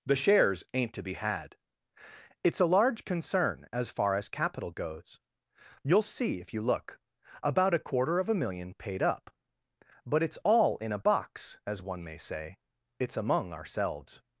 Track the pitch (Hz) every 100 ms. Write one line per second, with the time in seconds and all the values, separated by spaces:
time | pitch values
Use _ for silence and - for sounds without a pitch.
0 | - 139 - 208 110 92 - 131 120 -
1 | 92 92 107 92 76 - _ _ _ _
2 | - - - _ 175 - 170 180 247 226
3 | - 175 - 185 135 67 73 120 120 -
4 | 101 98 - - 160 - 92 87 85 78
5 | - - _ _ _ _ - - 135 190
6 | 208 - 233 92 87 110 113 107 - -
7 | _ _ - - - 135 185 170 - 123
8 | 131 175 185 208 113 90 90 - 110 95
9 | 170 - - _ _ _ _ _ _ -
10 | 120 151 160 - - 226 156 - 110 104
11 | 208 202 - - - - - 101 92 90
12 | 85 78 - 80 78 - _ _ _ _
13 | 123 120 107 160 92 80 82 - 98 73
14 | 73 - _ _